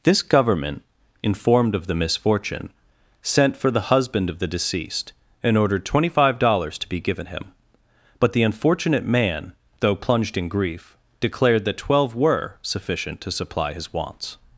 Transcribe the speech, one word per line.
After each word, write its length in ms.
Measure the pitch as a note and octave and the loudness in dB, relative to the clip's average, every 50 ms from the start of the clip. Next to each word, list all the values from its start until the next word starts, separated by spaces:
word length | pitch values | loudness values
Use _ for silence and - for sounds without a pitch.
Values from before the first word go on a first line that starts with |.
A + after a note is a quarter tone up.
| _ | _
This 200 | D#3+ G3 - - | 4 2 2 2
government, 580 | _ - C#3 B2 A#2 G2+ D#2+ C#2+ D2 C#2+ - _ _ _ _ _ _ _ _ | _ 4 4 6 4 2 0 -2 -6 -8 -10 _ _ _ _ _ _ _ _
informed 540 | - A#2 G2 - - A#2+ A#2+ B2 A#2+ A2+ G2+ | -2 -2 -2 0 2 4 4 4 4 2 0
of 100 | F#2 E2 | -2 -2
the 80 | F2+ E2+ | -2 -2
misfortune, 800 | E2 E2 E2 - - - G#2+ G#2+ G2+ - - - - - - _ _ _ _ _ _ _ _ _ _ | -2 -2 -2 -4 -2 0 0 0 0 -2 -8 -10 -10 -10 -14 _ _ _ _ _ _ _ _ _ _
sent 340 | _ - - D3 C#3 C3+ C3 | _ 0 2 2 2 2 0
for 140 | - - C3+ | 0 -2 0
the 220 | A#2 A2+ G2 - | 0 0 2 2
husband 400 | C3 C3+ C3 A#2+ - G#2 F#2 F2+ | 2 2 2 0 -2 -2 -2 -2
of 80 | E2 F2 | -4 -4
the 80 | F#2+ | -6
deceased, 680 | D#2+ E2+ E2+ - - - F2 - - - - - - _ _ _ _ _ _ - | -4 -4 -4 -4 -4 -4 -4 -6 -6 -8 -10 -10 -10 _ _ _ _ _ _ 0
and 120 | A#2 A2 | 2 4
ordered 300 | G#2+ G#2+ G2 G2+ F#2+ - | 4 4 4 2 -2 -2
twenty 240 | - - C#3+ D#3+ E3+ | 0 0 0 0 2
five 300 | - D3+ C#3+ C3+ B2 A#2 | 2 2 2 2 2 2
dollars 400 | B2+ A#2 G#2+ F#2 E2 D#2 - - | 2 2 2 2 -2 -4 -8 -10
to 100 | - - | -8 -6
be 100 | F#2 F2 | -6 -4
given 280 | - - F2+ F2+ E2+ | -4 -4 -6 -6 -8
him; 260 | F2 F2+ - - - _ _ _ _ _ _ _ _ _ _ _ _ _ _ | -10 -10 -12 -12 -14 _ _ _ _ _ _ _ _ _ _ _ _ _ _
but 100 | B2 A2+ | 0 2
the 140 | - A#2+ A2+ | 4 2 2
unfortunate 600 | A2 G#2 - - D#3 F3+ F3 - F3+ D3+ A#2 - | 2 0 2 0 0 0 2 0 0 0 0 0
man, 500 | - A#2 B2 A#2 F#2+ D#2+ D2+ - F2+ - _ _ _ _ _ | 0 0 2 2 0 -2 -4 -8 -12 -18 _ _ _ _ _
though 160 | - G#2 G2+ | 0 0 0
plunged 400 | G2 - - B2 A2+ G#2+ G2 - | 0 0 0 0 2 0 -2 -4
in 100 | F#2+ F2 | -4 -4
grief, 500 | E2+ F#2+ G2+ G2 F2 E2 F2 - - _ _ _ _ _ _ | -2 -2 -2 -2 -2 -4 -8 -14 -20 _ _ _ _ _ _
declared 460 | - A2 - - C3 B2 A#2 A2 G2 | -4 -4 0 2 4 4 4 4 2
that 140 | G#2 G2 - | -2 -6 -4
twelve 360 | - - C#3 C#3+ C#3+ B2 A#2 | -2 0 2 2 2 0 0
were 440 | A#2 C#3 D#3+ C3+ E2 - - - _ | 0 2 2 2 0 -4 -8 -12 _
sufficient 560 | - - - G2 - - F2+ - - D#2+ D#2 - | -10 -8 -8 -8 -4 -4 -6 -4 -4 -8 -10 -10
to 100 | - F#2+ | -8 -8
supply 400 | - - F2+ - - E2+ D#2 D2 | -6 -6 -8 -4 -4 -4 -4 -4
his 200 | D2 - D#2 - | -4 -8 -12 -8
wants. 440 | - E2 D2+ C#2+ - _ - - - _ _ _ _ | -6 -6 -6 -6 -10 _ -14 -14 -14 _ _ _ _